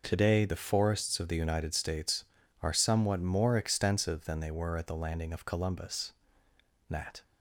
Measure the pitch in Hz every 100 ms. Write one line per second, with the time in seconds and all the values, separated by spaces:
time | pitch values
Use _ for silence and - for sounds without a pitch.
0 | - 87 104 107 101 - - 101 104 104
1 | - - 85 85 80 80 80 - - 78
2 | 78 - - _ _ _ 80 - - 110
3 | 104 95 90 95 117 117 - - 101 101
4 | - 80 - 78 80 80 85 82 80 80
5 | 80 82 82 82 - 85 92 90 - -
6 | - _ _ _ _ _ _ _ _ 76
7 | - - _ _